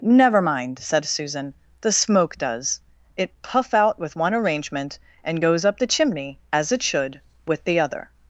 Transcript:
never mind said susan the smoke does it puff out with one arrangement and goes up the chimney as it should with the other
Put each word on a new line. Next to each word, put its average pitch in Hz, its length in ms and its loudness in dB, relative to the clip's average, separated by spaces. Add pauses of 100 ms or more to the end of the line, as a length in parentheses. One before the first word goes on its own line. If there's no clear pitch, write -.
never 233 380 6
mind 127 380 -2
said 156 260 -2
susan 143 480 -6 (280)
the 220 100 0
smoke 190 440 2
does 127 440 -6 (380)
it 185 260 -6
puff - 280 -2
out 214 280 2
with 160 180 -8
one 170 180 0
arrangement 147 640 -4 (280)
and 165 160 -2
goes 165 260 2
up 202 140 0
the 254 80 -2
chimney 156 520 -2 (140)
as 151 180 0
it 254 120 0
should 135 400 -4 (260)
with 156 160 -2
the 170 160 0
other - 300 -4 (200)